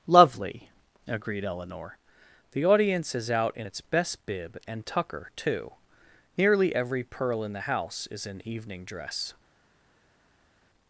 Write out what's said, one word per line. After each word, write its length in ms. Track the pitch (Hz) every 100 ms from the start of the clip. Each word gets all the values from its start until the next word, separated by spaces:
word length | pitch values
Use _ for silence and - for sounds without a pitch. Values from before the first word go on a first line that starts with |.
| -
"Lovely," 560 | 175 160 113 95 87 - _ _ _ -
agreed 380 | 113 113 101
Eleanor. 520 | 98 90 87 85 82 - _ _ - - _
"The 120 | 139
audience 480 | 170 208 208 180 156
is 160 | 123 113
out 240 | 117 113
in 120 | -
its 180 | 107 -
best 440 | - 160 175 - -
bib 320 | 95 82 - -
and 180 | 110
tucker, 460 | - 180 165 73 - -
too. 360 | 156 101 57 - _ _ - - _ -
Nearly 380 | 196 202 185
every 280 | 123 123 131
pearl 400 | 120 - 127 113
in 100 | 107
the 80 | 101
house 460 | 110 123 85 - -
is 160 | 104 104
in 200 | 95 107
evening 380 | 113 110 90
dress." 500 | 90 90 71 - - - _ _ _ _ _ _ _ _ _ _ _ _ _ _